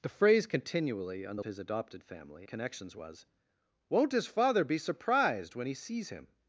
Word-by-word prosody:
The - - -5
phrase 210 +1 +6
continually 110 - -3
on 100 +1 -9
the 105 - -5
his 100 -2 -9
adopted 105 -2 -7
family 80 +2 -17
connections 110 -5 -9
was: 80 0 -15 0.6
'Won't 285 +2 +3
his 235 -3 +1
father 255 +4 +4
be 155 +1 0
surprised 230 - +1
when 125 0 -6
he 135 - -4
sees 230 - -7
him!' - - -14
125 Hz, 175 wpm, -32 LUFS, -, 0.6 s, phrase